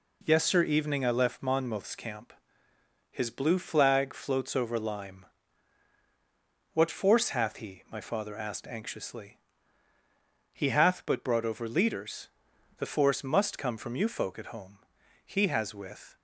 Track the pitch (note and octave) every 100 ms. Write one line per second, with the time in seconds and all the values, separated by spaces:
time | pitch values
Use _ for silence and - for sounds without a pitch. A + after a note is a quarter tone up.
0 | _ _ - D#3+ - F#3 D#3 D3+ D3+ C#3+
1 | B2+ A#2+ B2 - C3 C3+ B2+ A2 - -
2 | A2+ G#2+ A#2+ - _ _ _ _ _ _
3 | _ - A#2 - C#3+ F3+ - D#3 C3+ C3+
4 | C3+ - - C3+ C3 C3+ A#2 A#2 G#2+ G#2
5 | G2 F#2+ G2 _ _ _ _ _ _ _
6 | _ _ _ _ _ _ _ - E3 -
7 | G3 A3+ - C3 A2+ - G#2+ F#2+ _ G#2+
8 | - A2 G#2+ G#2+ G#2+ G#2 - A2+ A#2 -
9 | - A#2+ G2+ _ _ _ _ _ _ _
10 | _ _ _ _ _ - C#3 B2+ E3+ -
11 | - B2+ - A#2 A2+ G#2+ A2+ B2+ A3 G#2
12 | G#2+ - - _ _ _ _ _ C3+ -
13 | C#3 C3 C3+ D#3+ G#3+ - C3 A2+ A#2+ B2
14 | A3 - G2 - G2+ A2 F#2+ G2+ _ _
15 | _ _ _ G3 G3+ C3 G#2 G2+ F#2+ -
16 | - -